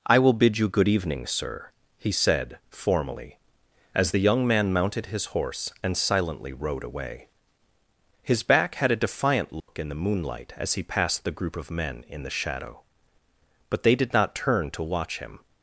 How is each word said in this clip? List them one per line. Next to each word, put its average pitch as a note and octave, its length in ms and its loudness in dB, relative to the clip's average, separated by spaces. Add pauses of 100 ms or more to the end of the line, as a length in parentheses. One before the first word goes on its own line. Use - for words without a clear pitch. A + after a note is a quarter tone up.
"I A#2+ 120 6
will C3 160 8
bid A2 240 4
you A2 100 2
good F#2+ 200 4
evening, F2+ 400 0
sir," - 420 -6 (300)
he G#2+ 120 -2
said, C#2+ 460 0 (140)
formally, C2+ 680 -2 (560)
as - 200 0
the G2+ 100 2
young A2+ 260 4
man G#2+ 260 2
mounted F#2 340 0
his G#2+ 200 -6 (100)
horse C#2 360 -4 (100)
and F#2 140 -2
silently E2 560 -2
rode C#2 320 -4
away. B1 440 -10 (960)
His A#2+ 220 2
back D#3+ 320 2
had C3 160 0
a A2+ 100 0
defiant B2 500 0
look - 260 -10
in D#2 100 -4
the C#2+ 80 -6
moonlight D#2 600 -2
as - 180 -2
he F#2+ 100 -4
passed - 400 -2
the E2+ 100 -4
group E2+ 220 -6
of E2 140 -8
men C#2+ 380 -6
in D2 140 -10
the C2 80 -8
shadow; C2 520 -6 (880)
but - 120 -2
they A#2 140 8
did B2 160 0
not G#2 240 2
turn G2 360 0
to E2 120 -6
watch E2 340 -4
him. A1 220 -14 (220)